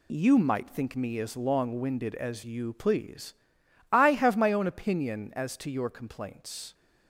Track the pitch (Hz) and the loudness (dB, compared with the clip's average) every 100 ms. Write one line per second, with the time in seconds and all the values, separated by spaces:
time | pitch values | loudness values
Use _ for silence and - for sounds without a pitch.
0 | _ 151 208 277 147 104 - - 131 127 | _ 2 6 6 6 0 -2 -6 -4 -2
1 | 123 117 110 127 123 139 123 120 135 127 | -4 -2 -4 -4 0 0 0 -4 -4 -2
2 | 113 - 123 110 113 117 117 - - 110 | -4 -4 -6 -6 -10 -6 -6 -2 0 0
3 | 101 - - _ _ _ _ _ _ 233 | -4 -14 -16 _ _ _ _ _ _ 4
4 | 294 254 254 214 214 208 185 - 214 180 | 6 6 2 4 2 2 -2 -2 -2 0
5 | 131 107 101 - 131 - 147 131 120 - | -2 -4 -8 -6 -6 -6 -6 -4 -4 -6
6 | 120 - 104 - - - - _ _ _ | -16 -10 -12 -12 -14 -14 -14 _ _ _